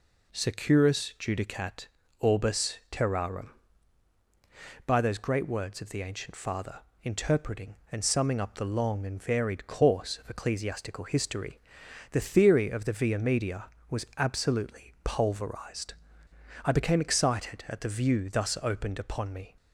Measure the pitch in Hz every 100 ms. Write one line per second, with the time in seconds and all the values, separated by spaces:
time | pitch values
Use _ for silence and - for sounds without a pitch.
0 | _ _ _ - - - - 147 143 139
1 | - - - 104 101 - 95 - - _
2 | _ _ 113 107 113 101 - - _ -
3 | 110 92 87 95 - - _ _ _ _
4 | _ _ _ _ _ - - - - 120
5 | 117 101 - 135 151 113 95 - 101 104
6 | 92 101 - - - 92 95 - _ _
7 | 123 104 - 151 - 101 101 - _ 113
8 | - 139 135 120 101 - 101 110 113 104
9 | 98 95 - 120 113 95 - - 151 92
10 | - - - - 123 107 104 - - -
11 | 90 139 - 101 92 - _ - - -
12 | - - - 180 202 151 104 113 107 107
13 | 120 107 117 127 101 90 - - - 120
14 | - - 135 - - 117 104 - - _
15 | - - 110 101 104 - - - - -
16 | - - - - - - - 135 - 170
17 | 156 - 139 113 - - - 113 110 104
18 | 131 120 95 110 101 - 127 101 107 98
19 | - - 101 95 98 _ _